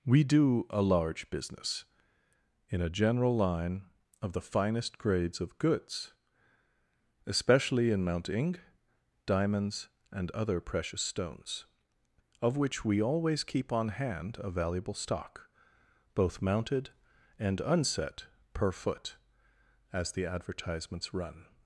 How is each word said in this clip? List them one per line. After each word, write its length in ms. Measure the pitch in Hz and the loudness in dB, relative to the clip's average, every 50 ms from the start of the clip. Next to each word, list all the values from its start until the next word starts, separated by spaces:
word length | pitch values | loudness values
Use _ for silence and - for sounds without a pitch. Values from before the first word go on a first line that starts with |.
| _ | _
We 200 | 127 120 151 151 | 6 6 6 8
do 420 | 131 147 151 147 135 123 117 - - | 6 6 6 6 6 4 2 0 0
a 100 | - 104 | 0 2
large 480 | 98 98 92 87 82 82 80 - - _ | 4 6 6 4 4 0 -4 -6 -8 _
business 560 | - 71 65 - - - - - - - - _ _ _ _ _ _ _ _ _ _ _ _ _ _ _ _ _ | -6 -6 -6 -8 -12 -8 -6 -6 -6 -6 -10 _ _ _ _ _ _ _ _ _ _ _ _ _ _ _ _ _
in 120 | - 87 | -2 -2
a 80 | 87 82 | -2 -2
general 460 | 85 101 107 110 120 123 123 123 120 | 0 2 2 2 4 4 2 2 2
line 500 | 113 101 92 87 82 85 87 90 95 92 - _ _ _ _ _ _ | 2 2 2 2 0 -2 -2 -4 -6 -8 -16 _ _ _ _ _ _
of 140 | - 98 87 | -8 -4 -4
the 80 | 90 | -6
finest 560 | - - - 107 98 104 113 117 113 - - | -8 -2 -2 0 0 2 0 -2 -4 -6 -10
grades 420 | _ - 110 95 90 85 87 - - | _ 0 2 2 2 2 -2 -2 -6
of 200 | 90 82 - _ | -8 -8 -4 _
goods, 540 | - 160 147 - - - - - - - _ _ _ _ _ _ _ _ _ _ _ _ _ _ _ _ _ _ _ _ _ _ _ | 0 2 2 0 -2 -10 -10 -10 -10 -12 _ _ _ _ _ _ _ _ _ _ _ _ _ _ _ _ _ _ _ _ _ _ _
especially 640 | - 101 - - - 123 139 - - 135 123 120 117 | -4 -4 0 4 6 6 6 4 2 2 2 4 4
in 120 | 107 95 90 | 4 2 2
mount 240 | 87 87 85 87 | 0 0 -2 -2
ing 280 | - 90 110 143 175 180 - - - _ _ _ _ _ _ _ _ _ _ _ | -2 -2 0 0 -2 -4 -6 -12 -20 _ _ _ _ _ _ _ _ _ _ _
diamonds 640 | - 101 95 101 101 104 101 101 101 101 - - - _ _ _ _ | 0 2 2 2 2 2 0 -2 -2 -4 -8 -12 -14 _ _ _ _
and 200 | - 98 90 85 | -6 -4 -4 -4
other 280 | - 110 110 110 92 85 | -2 -2 0 0 0 -2
precious 440 | - - - 85 80 - - - - | -2 -2 -4 -4 -4 -4 -6 -6 -6
stones," 640 | - - - 92 80 60 - - - - - - _ _ _ _ _ _ _ _ _ _ _ _ _ _ _ | -4 -4 -4 -6 -6 -8 -12 -10 -10 -10 -10 -12 _ _ _ _ _ _ _ _ _ _ _ _ _ _ _
of 160 | - 120 127 | 0 0 2
which 260 | 143 143 135 - - - | 2 0 0 -2 -2 0
we 160 | 113 101 101 | 2 4 4
always 440 | 107 117 151 170 165 160 156 143 - | 4 2 0 0 0 0 0 0 -2
keep 280 | - - 135 127 - | -2 -2 -2 -2 0
on 180 | 120 113 113 113 | 0 0 0 0
hand 480 | 98 - 139 131 95 78 80 101 117 - | -2 -4 -4 -4 -4 -6 -6 -8 -8 -8
a 100 | 101 101 | -8 -4
valuable 460 | 87 90 82 85 90 92 95 - 101 | -2 0 0 0 0 -2 -4 -6 -8
stock, 560 | - - - 113 - - - _ - - _ _ _ _ _ _ _ _ _ _ _ _ _ _ | -8 -4 -4 -4 -4 -4 -10 _ -20 -20 _ _ _ _ _ _ _ _ _ _ _ _ _ _
both 260 | - 95 87 - - | 2 2 2 2 -2
mounted 480 | 98 95 98 110 113 - 143 131 135 - _ _ _ _ _ _ _ _ _ | 0 0 0 0 0 -2 -2 -4 -4 -6 _ _ _ _ _ _ _ _ _
and 240 | - 113 98 98 90 | -2 0 0 0 0
unset 640 | - - 170 175 135 - - - 76 67 - - - - _ _ _ _ _ | 2 2 2 2 2 0 -2 -2 -4 -6 -8 -14 -18 -18 _ _ _ _ _
per 180 | - 107 95 | 0 0 0
foot 460 | 90 - - 104 - - - - - - _ _ _ _ _ _ _ _ _ _ _ _ _ _ - | 0 0 -4 -4 -4 -4 -10 -14 -16 -16 _ _ _ _ _ _ _ _ _ _ _ _ _ _ -4
as 200 | 92 87 - - | -4 -4 -2 -4
the 120 | 95 90 | -4 -4
advertisements 880 | 85 90 87 - - 92 - - 87 82 82 - - 90 85 - - - | -4 -4 -6 -6 -8 -10 -8 -6 -6 -6 -6 -6 -8 -8 -10 -8 -6 -6
run. 320 | 90 87 80 76 82 82 _ _ _ _ | -6 -6 -6 -12 -16 -20 _ _ _ _